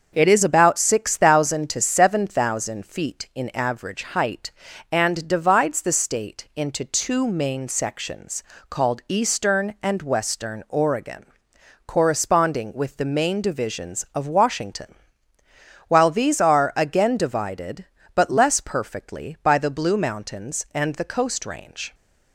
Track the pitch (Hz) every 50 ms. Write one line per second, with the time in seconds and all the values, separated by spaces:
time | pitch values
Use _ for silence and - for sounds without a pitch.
0 | _ _ _ 156 156 175 202 214 190 170 151 165 170 170 - - - - 220 220
1 | _ - - - 185 160 156 156 156 147 165 156 151 147 - 127 - - - 180
2 | 175 190 208 214 202 - - - 120 117 110 113 - 110 110 104 92 _ - 196
3 | 165 123 - _ - _ _ 131 127 117 - 131 123 123 123 113 - - 95 -
4 | - - - 190 147 117 95 _ - - _ _ - - - - - _ - 170
5 | 170 170 175 165 165 156 180 170 160 180 190 220 277 320 - - - 185 160 -
6 | - - 139 117 107 - - - - _ _ 151 147 143 139 - 131 - - -
7 | - - 254 254 262 240 190 160 143 135 131 131 131 123 - - 135 107 _ -
8 | - - - 50 50 - - - _ _ - - - _ - 143 135 123 120 120
9 | _ - 185 208 233 - - - - 202 196 196 196 208 208 _ - 196 196 190
10 | 151 139 127 110 - - - _ - 110 110 110 - _ - 151 151 151 135 113
11 | - - 64 - - _ _ _ _ _ _ _ _ - - _ _ - - 175
12 | 160 160 156 - - - 185 170 165 165 143 131 110 107 - 123 143 135 _ -
13 | 139 139 143 151 156 170 190 202 202 208 156 139 120 110 - - 87 87 90 -
14 | - _ _ 147 139 147 156 190 220 247 - - 117 98 95 - - _ - _
15 | _ _ _ _ _ _ _ _ _ _ _ - - - - - _ _ 165 160
16 | 165 165 156 214 254 294 196 - 180 160 151 143 139 - - - 156 143 - 185
17 | 202 226 254 - 175 131 - 113 107 98 95 87 87 87 127 - 185 _ _ _
18 | _ _ _ 180 - - 123 139 247 285 - - - - - 135 107 - - 98
19 | _ - - 76 73 110 160 _ _ 156 147 147 147 147 139 156 156 170 196 220
20 | 175 127 107 107 104 - - 98 98 131 156 - - _ - 147 147 156 143 -
21 | 170 - - - 247 262 - - - 107 82 - - - - - - - _ _
22 | _ _ _ _ _ _